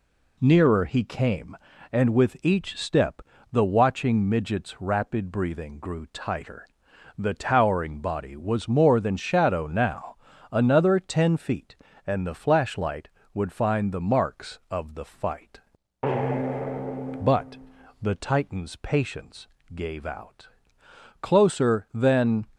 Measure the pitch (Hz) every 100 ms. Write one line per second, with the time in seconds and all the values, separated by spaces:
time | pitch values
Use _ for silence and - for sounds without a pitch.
0 | _ _ _ _ 135 170 156 104 90 127
1 | 104 - 127 92 - - _ - - 117
2 | 123 117 123 - 160 196 - - - 156
3 | 92 - - _ _ 120 101 104 131 -
4 | 131 113 98 113 101 101 - - 95 104
5 | 101 117 95 101 90 82 76 73 92 82
6 | 78 - - 85 - - - _ _ -
7 | - - 101 90 - 127 107 92 80 76
8 | 87 78 67 71 90 113 - 127 160 117
9 | 104 95 - 180 156 87 76 92 117 -
10 | - - - - - 113 123 143 180 190
11 | - 160 165 165 - 85 _ - - -
12 | - 98 90 80 - 160 127 - 82 71
13 | - _ _ 101 98 - 110 107 101 90
14 | 87 131 78 - - - _ 90 80 76
15 | 73 - 90 76 - - _ _ _ _
16 | 135 127 131 131 - - - - - -
17 | - - 131 127 - - - - - _
18 | 104 98 - 135 - 95 85 - - 147
19 | 131 - 57 - - _ _ 87 82 78
20 | 76 53 53 _ - _ _ _ - -
21 | - _ - 185 208 - 123 110 - 113
22 | 131 131 120 110 104